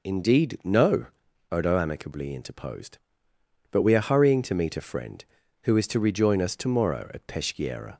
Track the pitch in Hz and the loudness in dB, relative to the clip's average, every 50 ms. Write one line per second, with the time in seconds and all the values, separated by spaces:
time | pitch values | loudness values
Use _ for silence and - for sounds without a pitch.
0 | _ 98 95 95 87 110 123 147 165 123 - - - 90 98 113 143 202 175 - | _ -4 -6 -2 2 4 4 4 4 0 -4 -8 -4 2 4 4 4 4 2 -2
1 | 62 - _ _ _ _ _ _ _ _ 85 85 82 87 90 92 85 78 76 73 | -4 -10 _ _ _ _ _ _ _ _ -4 -2 0 2 2 2 0 -2 -4 -8
2 | - 80 69 73 71 69 69 65 60 - - - - 67 55 50 - - - _ | -10 -12 -10 -8 -8 -8 -8 -10 -12 -14 -16 -12 -12 -12 -12 -12 -16 -18 -20 _
3 | _ _ _ _ _ _ _ _ _ _ _ _ _ _ - 104 90 107 113 110 | _ _ _ _ _ _ _ _ _ _ _ _ _ _ -2 2 4 4 4 4
4 | 104 - 139 143 143 139 135 131 123 - 95 90 85 78 - 80 - - - 67 | 4 2 4 4 6 6 4 2 0 -2 -2 0 0 -2 -2 -6 -8 -6 -8 -8
5 | 60 55 50 - - _ _ _ _ _ _ _ _ - 110 110 104 - - 117 | -8 -8 -14 -16 -20 _ _ _ _ _ _ _ _ 2 2 2 2 0 -2 0
6 | 107 107 95 101 107 104 104 95 90 90 - _ - 127 127 120 110 87 69 58 | 0 0 2 4 2 4 4 2 0 -2 -4 _ -4 -2 0 2 0 0 -2 -4
7 | 50 - - - _ - - 80 73 - - - 76 65 62 57 53 53 - | -8 -12 -14 -16 _ -8 -8 -6 -6 -6 -6 -6 -6 -6 -6 -8 -12 -14 -14